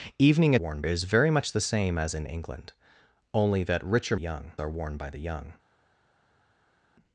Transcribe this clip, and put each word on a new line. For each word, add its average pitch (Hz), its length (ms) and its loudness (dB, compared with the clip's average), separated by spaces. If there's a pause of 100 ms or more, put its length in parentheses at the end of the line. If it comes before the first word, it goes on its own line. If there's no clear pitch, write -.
(180)
Evening 147 380 6
worn 78 280 0
is 85 200 0
very 113 280 4
much 147 200 0
the 107 80 0
same 95 380 0
as 80 160 -2
in 78 140 -6
England, 78 460 -10 (600)
only 101 300 2
that 87 200 0
richer 113 360 0
young 78 400 -8
are 76 120 -4
worn 78 260 -6
by 71 120 -8
the 71 120 -12
young. 80 320 -8 (1600)